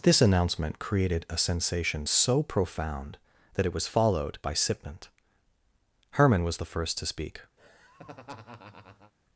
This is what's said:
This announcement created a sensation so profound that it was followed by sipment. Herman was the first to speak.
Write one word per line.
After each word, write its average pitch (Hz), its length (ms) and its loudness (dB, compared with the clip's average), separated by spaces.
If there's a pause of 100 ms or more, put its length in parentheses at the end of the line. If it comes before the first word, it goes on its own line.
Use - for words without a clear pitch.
This 175 180 6
announcement 90 580 2
created 92 500 -2
a 82 80 -6
sensation 82 680 -2
so 131 360 2
profound 78 760 -4 (380)
that 92 100 0
it 87 80 -2
was 85 140 -4
followed 98 540 2
by 73 120 -6
sipment. - 560 -6 (1000)
Herman 110 340 6
was 85 100 -2
the 87 100 -8
first - 340 -6
to - 60 -8
speak. - 360 -10 (1900)